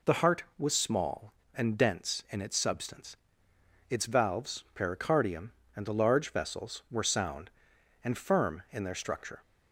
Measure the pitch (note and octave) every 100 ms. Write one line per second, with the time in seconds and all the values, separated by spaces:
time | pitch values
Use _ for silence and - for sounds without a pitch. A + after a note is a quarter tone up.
0 | - C#3+ E3 E3+ - - D3 - - G#2+
1 | D#2+ - A2 _ _ - A#2 G#2+ B2 E2+
2 | - - - G#2+ G2+ - - F2+ - -
3 | - - _ _ _ _ _ _ _ A#2+
4 | - B2 G#2+ F#2+ C#3+ - - - F#2 F#2
5 | - D#3 G#2+ E2 G#2+ _ _ - G#2 G#2+
6 | A2 C3+ D3 - D#2+ - G2+ - _ A#2
7 | G2+ A2+ F2+ C#2+ - _ _ _ _ _
8 | A#2+ B2 - F#3+ G2+ D#2 - A#2 F#2+ F#2
9 | - - - - _ _ _